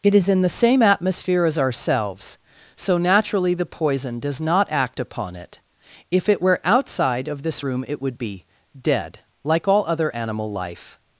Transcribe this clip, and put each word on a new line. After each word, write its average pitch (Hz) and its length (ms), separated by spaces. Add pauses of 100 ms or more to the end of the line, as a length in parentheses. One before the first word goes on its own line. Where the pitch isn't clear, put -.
It 202 120
is 185 120
in 190 140
the 180 80
same 247 320
atmosphere 185 640
as 156 140
ourselves, 120 800 (360)
so 180 220
naturally 180 560
the 170 140
poison 135 520
does 139 220
not 170 300
act 135 280
upon 101 380
it. - 240 (500)
If 180 200
it 202 120
were 185 220
outside 147 640
of 143 160
this 156 220
room 131 260
it 143 140
would 131 160
be 101 260 (340)
dead, 113 420 (220)
like 160 240
all 202 200
other 156 280
animal 110 380
life." 90 460 (220)